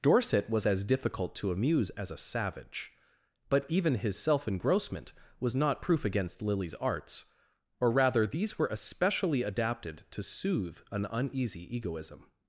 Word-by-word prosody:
Dorset 225 - +5
was 110 -2 +2
as 100 -2 +3
difficult 100 -5 -1
to 100 - -2
amuse 110 - +2
as - - -5
a - - -7
savage; - - -3 0.6
but 140 +4 +2
even 165 -4 +3
his 100 -3 -1
self 145 +2 +2
engrossment 95 -5 0 0.3
was 125 -1 0
not 140 +1 +1
proof 170 -4 +2
against 95 -2 -1
Lily's 100 -5 -1
arts, - - -2 0.5
or 120 -2 +4
rather 130 -3 +5
these 180 - -2
were - - +2
especially 170 - +2
adapted 105 -7 -3
to 100 - -5
soothe 100 - 0
an 105 0 -2
uneasy 120 -5 -3
egoism. 85 -9 -5
115 Hz, 150 wpm, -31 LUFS, 100-140 Hz, 0.6 s, Dorset